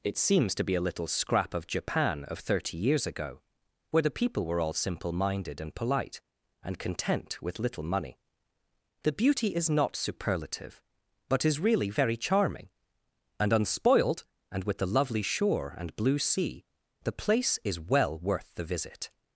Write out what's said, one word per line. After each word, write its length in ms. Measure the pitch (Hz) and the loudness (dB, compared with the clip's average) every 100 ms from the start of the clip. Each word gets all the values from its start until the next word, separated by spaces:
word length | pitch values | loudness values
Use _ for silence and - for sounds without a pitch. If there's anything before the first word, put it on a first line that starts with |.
It 140 | 104 - | -4 -2
seems 380 | - 196 107 | 4 4 4
to 80 | - | 0
be 100 | 85 | 0
a 80 | 90 | 2
little 240 | 87 - | 0 -2
scrap 480 | 85 - - 110 87 | -4 -4 2 2 2
of 140 | 87 - | -6 -4
Japan 580 | 90 - 160 135 76 71 | -6 -2 0 0 -2 -6
of 120 | - | -8
thirty 360 | - 98 - | 0 0 0
years 300 | 85 110 151 | -2 0 0
ago, 360 | 90 76 73 64 _ _ _ _ _ | -2 -6 -8 -10 _ _ _ _ _
where 100 | 160 | 0
the 80 | 147 | 0
people 380 | - 240 165 82 | -2 -2 0 0
were 120 | 85 | 2
all 140 | 80 | 0
simple 380 | - 95 85 87 | 0 -2 -2 -2
minded 500 | 87 98 98 87 78 | 0 0 0 -4 -6
and 140 | 80 | -8
polite, 460 | - 120 135 - - _ _ _ _ | -4 -2 -2 -4 -12 _ _ _ _
and 160 | - 92 | -8 -4
content 600 | - 90 - 143 - - | -4 -4 -2 -2 -4 -8
with 200 | 87 - | -6 -2
little 240 | 120 - | -4 -2
money. 340 | 80 95 71 - _ _ _ _ _ _ _ _ | -2 -2 -4 -14 _ _ _ _ _ _ _ _
The 80 | 156 | -2
beauty 440 | 143 254 285 214 | 2 2 4 0
is 140 | 170 165 | 0 2
not 260 | 151 135 | 2 2
superlative, 880 | - - - - 90 78 - - - _ _ _ _ _ | 0 -6 -4 0 0 -2 -8 -12 -16 _ _ _ _ _
but 160 | 131 | 0
is 140 | 156 147 | 2 2
really 320 | 208 214 101 | 2 2 2
very 260 | 104 123 117 | 2 0 0
charming, 520 | - 196 165 - - _ _ _ _ _ _ _ | 2 2 2 -2 -12 _ _ _ _ _ _ _
and 140 | 104 | 4
unspoiled, 720 | 110 104 - 240 254 110 123 - _ _ | 4 2 2 4 6 4 -2 -8 _ _
and 120 | 98 | -4
with 160 | 95 - | -2 0
the 80 | 92 | 2
lovely 340 | 117 135 110 | 2 2 -2
shore 540 | 101 - 202 113 71 - | -2 0 0 0 -2 -6
and 180 | 82 | -8
blue 220 | - 117 143 | 0 0 2
sea, 480 | - - 156 64 _ _ _ _ | 0 -2 -2 -6 _ _ _ _
the 80 | - | -6
place 480 | - - 220 - - | -4 0 2 2 -2
is 160 | 104 85 | -2 -4
well 380 | 85 139 90 80 | 2 2 2 0
worth 380 | 87 90 - | -2 -2 -4
the 100 | - | -8
visit. 460 | 82 87 - - - _ _ | -4 -4 -4 -12 -16 _ _